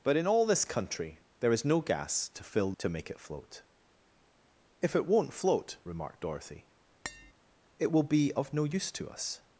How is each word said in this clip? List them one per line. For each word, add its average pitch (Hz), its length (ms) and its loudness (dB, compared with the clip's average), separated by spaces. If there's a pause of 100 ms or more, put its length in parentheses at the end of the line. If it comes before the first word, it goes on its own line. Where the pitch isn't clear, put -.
But 143 140 4
in 165 100 2
all 226 180 4
this 214 200 4
country 85 560 -6 (180)
there 120 120 4
is 113 140 2
no 156 160 4
gas - 480 -2
to - 140 -16
fill 98 340 0
to - 120 -2
make 82 200 -6
it - 100 -10
float." - 440 -14 (1160)
"If - 160 -2
it 165 120 2
won't 196 260 2
float," - 520 0
remarked 82 380 -8
Dorothy, 78 440 -8 (1120)
"it 160 140 0
will 156 160 4
be 147 240 2
of - 220 -4
no 151 100 0
use 151 300 -4
to - 160 -8
us." - 320 -10 (180)